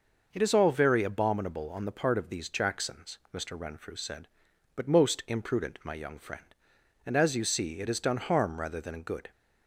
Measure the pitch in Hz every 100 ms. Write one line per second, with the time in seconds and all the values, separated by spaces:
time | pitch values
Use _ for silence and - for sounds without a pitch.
0 | _ _ _ 185 208 214 185 135 139 123
1 | 98 101 107 104 92 80 76 92 101 -
2 | 131 113 85 90 80 - 98 - - 82
3 | - - _ 92 - 87 80 76 - 82
4 | - 76 - _ _ _ _ - 131 170
5 | 135 - - 113 - 120 73 - - 80
6 | 73 76 - - _ _ _ _ _ _
7 | - 131 160 131 107 - 87 85 104 117
8 | 131 123 - 165 98 80 80 82 85 82
9 | 82 90 - _ _ _